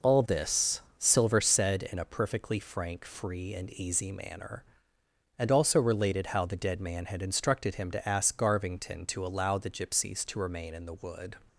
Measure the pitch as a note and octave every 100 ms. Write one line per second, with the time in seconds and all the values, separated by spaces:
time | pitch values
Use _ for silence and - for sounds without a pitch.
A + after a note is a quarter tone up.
0 | B2+ C3+ A2+ E2 D2+ - - - - _
1 | - - A2+ A2 - - G2 G2 - F2+
2 | D#2+ - G#2+ A2 - A2 - - E2+ F2
3 | - - G2 F2+ F#2 G2 F#2 - F2+ F2+
4 | F#2+ G2 - E2 - - - _ _ _
5 | _ _ _ - A#2+ C3+ D3+ E3 A#2 G#2+
6 | G#2 F#2+ F#2 G2+ F2+ F2+ G2 F2+ F2+ F2
7 | E2+ F#2+ F#2+ - - C3+ G#2 - F2+ -
8 | - G2+ - - A2 G#2 F#2+ F2 - E2
9 | F2+ - F2+ F#2+ F#2+ G2 G2 - F#2 -
10 | G2 F#2+ - G#2+ F#2 E2+ E2 E2 E2+ E2
11 | F2+ E2+ F2+ - -